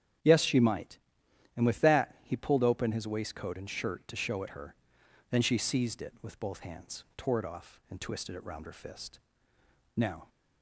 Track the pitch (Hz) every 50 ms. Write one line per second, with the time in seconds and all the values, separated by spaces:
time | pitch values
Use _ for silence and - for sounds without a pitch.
0 | _ _ _ _ _ 151 165 160 - - - 131 120 113 104 87 - _ - _
1 | _ _ _ _ _ _ _ _ _ _ _ 120 117 120 107 - - 156 156 139
2 | 120 - - - - - 135 - - - 147 131 123 120 120 - 127 113 107 113
3 | 107 110 107 110 107 - - - - 95 90 92 98 101 - - - 110 90 -
4 | _ - - - - - 107 98 98 - - 71 73 - - _ _ _ _ _
5 | _ _ - _ _ _ - 120 120 - 123 107 - - - 131 123 113 - -
6 | 78 73 - - - - - _ 113 98 95 - - 90 85 - - - - -
7 | - _ _ - - 135 123 113 98 82 85 87 - - - - _ _ 98 92
8 | - - 104 - - - 92 90 - 92 82 76 78 82 80 - - - - -
9 | - - - - _ _ _ _ _ _ _ _ _ _ _ _ _ _ _ 117
10 | 117 101 82 78 - _ _ _ _ _ _ _